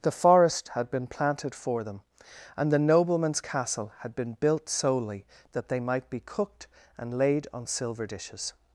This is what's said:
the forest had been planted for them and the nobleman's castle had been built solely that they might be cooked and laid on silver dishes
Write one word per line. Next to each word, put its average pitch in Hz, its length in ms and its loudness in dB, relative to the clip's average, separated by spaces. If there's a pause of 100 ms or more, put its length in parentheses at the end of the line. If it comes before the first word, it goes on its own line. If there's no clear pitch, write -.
the 156 80 2
forest 180 580 6
had 120 200 -4
been 127 160 -4
planted 143 480 -2
for 117 300 -4
them 101 180 -10 (560)
and 151 140 0
the 147 80 4
nobleman's 165 640 4
castle 117 520 -6 (100)
had 117 140 -10
been 117 200 -6
built 151 340 0
solely 117 580 -2 (260)
that - 160 -6
they 127 120 -2
might 127 280 -2
be 123 120 -6
cooked - 480 -6 (280)
and 120 220 -6
laid 143 340 2
on 120 140 -10
silver 113 400 -6
dishes - 520 -10 (180)